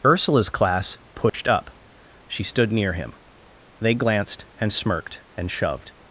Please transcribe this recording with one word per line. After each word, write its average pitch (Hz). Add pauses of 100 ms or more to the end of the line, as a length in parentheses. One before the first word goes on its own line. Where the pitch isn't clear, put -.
Ursula's 143
class 92 (160)
pushed -
up. 110 (560)
She -
stood 110
near 101
him. 71 (680)
They 113
glanced 113 (140)
and 107
smirked - (160)
and 90
shoved. 73 (180)